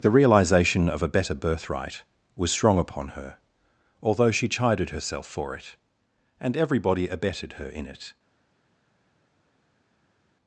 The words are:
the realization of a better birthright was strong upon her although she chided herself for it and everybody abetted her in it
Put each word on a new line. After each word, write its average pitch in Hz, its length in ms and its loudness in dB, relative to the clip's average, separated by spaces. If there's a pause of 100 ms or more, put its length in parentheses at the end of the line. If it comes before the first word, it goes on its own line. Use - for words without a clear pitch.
the 110 80 4
realization 95 800 6
of 76 140 -2
a 85 40 -2
better 85 280 -2
birthright 73 640 -6 (340)
was 87 160 -2
strong 101 280 4
upon 71 300 -6
her 69 280 -14 (640)
although 113 300 2
she 113 160 -2
chided 107 420 -2
herself 73 380 -10
for 73 260 -8
it - 220 -16 (640)
and 127 180 -4
everybody 98 500 0
abetted 87 460 -6
her 69 140 -12
in 73 180 -10
it - 280 -18 (2250)